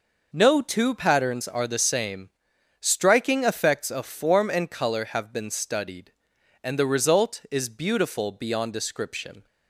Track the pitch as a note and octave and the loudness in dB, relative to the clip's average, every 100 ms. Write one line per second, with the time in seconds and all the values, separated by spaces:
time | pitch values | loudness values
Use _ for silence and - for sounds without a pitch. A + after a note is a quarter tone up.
0 | _ _ _ D3 A#3 D4+ B3 - B3 A#3+ | _ _ _ 4 6 6 2 0 0 0
1 | F3+ C#3+ B2+ B2 - A#2+ A#2+ A#2 - B2+ | 2 4 2 -4 -6 -4 -4 -2 0 0
2 | G#2+ F#2+ F#2+ _ _ _ _ _ - - | -4 -8 -14 _ _ _ _ _ -4 2
3 | F#3 A#3+ B3+ C4+ A#3+ - D#3+ C#3+ - C3 | 6 4 4 0 0 2 0 0 -4 -8
4 | - - D#3 F#3+ G#3 E3+ E3+ - A#2+ A2+ | -10 -6 2 2 2 -4 -4 -4 -2 -2
5 | A2 A#2 G#2+ A#2 G#2+ - - G#2+ F#2 F2+ | -2 -6 -6 -8 -8 -8 -4 -6 -6 -12
6 | - _ _ _ _ _ B2 C#3 C#3 C3+ | -18 _ _ _ _ _ -6 0 2 2
7 | C#3+ F3 A3+ - - C#3 B2 A2 E3+ A3+ | 4 4 2 -4 -6 -4 -4 -6 -2 0
8 | E3+ - G#2 G2 A2+ A2+ A2+ G#2+ - - | -2 -2 -6 -4 -4 -2 -2 -6 -8 -6
9 | G#2+ - - F2+ _ _ | -8 -8 -12 -18 _ _